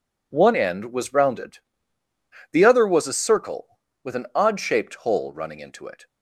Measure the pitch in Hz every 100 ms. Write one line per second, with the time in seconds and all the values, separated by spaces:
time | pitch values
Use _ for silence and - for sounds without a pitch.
0 | _ _ _ 139 214 202 98 90 113 123
1 | 117 139 139 107 - - _ _ _ _
2 | _ _ _ - - 156 208 247 214 165
3 | 131 - - 214 - 73 _ _ _ _
4 | 131 123 - 160 214 202 - 123 95 -
5 | 120 95 67 71 78 76 71 - - -
6 | - _